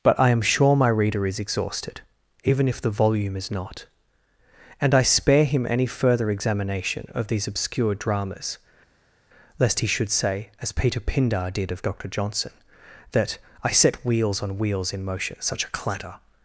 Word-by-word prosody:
But - - +5
I 130 -1 +6
am 120 -1 +3
sure 140 +6 +5
my 135 -3 +5
reader 105 -3 +1
is 95 +1 -4
exhausted, 105 - -4 0.4
even 135 0 +3
if 125 - -3
the 120 - 0
volume 105 -2 +1
is 95 0 -6
not, 95 -3 -8 0.9
and 140 -1 +3
I 130 - +7
spare 140 +4 +6
him 135 -4 0
any 120 +2 +1
further 120 -2 +1
examination 100 -2 -2
of 115 - -3
these 105 -2 -2
obscure 105 +2 -1
dramas, 100 -1 -4 1.0
lest - - +3
he - - -1
should 110 -3 0
say, 100 0 0
as - - -3
Peter 125 -1 0
Pindar 110 -11 -1
did 95 -2 -4
of 90 - -7
Doctor 100 -1 -5
Johnson, 105 +2 -3 0.6
that - - 0 0.2
I - - 0
Set - - +5
wheels 110 -4 0
on 95 0 -6
wheels 100 -3 -2
in 95 -1 -7
motion 95 -1 -5
such - - -1
a - - -13
clatter! - - -6
105 Hz, 170 wpm, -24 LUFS, 100-120 Hz, 1.0 s, I